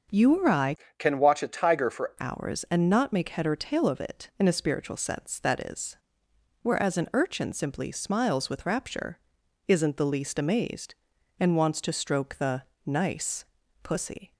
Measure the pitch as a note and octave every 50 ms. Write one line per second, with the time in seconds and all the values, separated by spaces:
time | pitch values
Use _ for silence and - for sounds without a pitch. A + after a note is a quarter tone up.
0 | _ _ - G3 A3+ C4 D#4 F#4+ F#4+ D#4 F3+ C#3+ C3+ C3+ D#3 _ - - _ _
1 | - D#3 C#3+ C3+ C#3 D3 D3 - D3 B2 - - - E3+ E3 C#3+ C3+ A2+ - -
2 | B2+ - _ - C3 - - - - - - - - _ F3 F3 F3 F3 G3 A#3
3 | C#4 - - F3+ E3 - - - D#3+ D#3 D3+ - - - D4 D#4+ E4 F#3 C3 -
4 | - - - _ - - _ _ G3 F3+ E3+ - - E3 C#3 - - - - -
5 | - - - - _ - - - - C#3 B2+ - - - - - - - - _
6 | _ _ _ _ _ _ _ _ _ _ _ _ _ A3+ G#3+ - G3+ G3 E3+ F3+
7 | D#3+ - - B3+ E4+ - - - B2 - - - E3 C#3+ - - C3 - - -
8 | - - G3 A3 B3+ A#3 C#3+ C3+ - - C3+ - - E3+ G#3 C4 - - - -
9 | - - F3 _ _ _ _ _ _ _ _ _ _ - G3 D#3+ D#3+ D3+ C#3 -
10 | D3 C#3+ C#3+ C#3 C#3 - - D#3 C#3+ D3+ G#3 A#3+ - - - - - - - _
11 | _ _ _ _ _ _ _ _ F3+ F3+ E3+ D#3+ D#3 D#3 D3+ - - - D#3 -
12 | - - D3 C#3 C3+ _ - - C#3+ C3+ B2+ C3 - _ _ _ _ - C#3 D3+
13 | F#3+ D#3+ - - - - - - - _ _ _ _ _ _ _ _ - - -
14 | - - - - F#3+ _ _